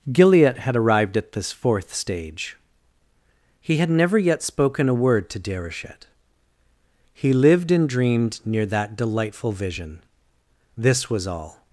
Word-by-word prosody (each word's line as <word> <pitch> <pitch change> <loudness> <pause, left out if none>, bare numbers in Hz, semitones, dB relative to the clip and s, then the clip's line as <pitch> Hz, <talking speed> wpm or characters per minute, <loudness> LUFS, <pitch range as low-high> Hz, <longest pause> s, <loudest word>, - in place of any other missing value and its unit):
Gilliatt 165 -3 +6
had 130 -1 -3
arrived 110 -3 +2
at - - -4
this - - -5
fourth - - -3
stage. 80 -5 -7 1.0
He 160 - -1
had 170 +2 0
never 170 +6 +3
yet 170 -7 +1
spoken 140 -1 0
a - - +2
word 120 -6 +1
to 110 - -9
Déruchette. 90 -4 -10 1.1
He 135 - 0
lived 165 +7 +4
and 170 -3 +3
dreamed 120 -3 -1
near 110 -1 -2
that 105 +1 -4
delightful 110 0 -4
vision. 90 -5 -9 0.8
This 130 +2 +1
was 105 -5 -4
all. 80 -4 -10
115 Hz, 140 wpm, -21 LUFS, 105-140 Hz, 1.1 s, Gilliatt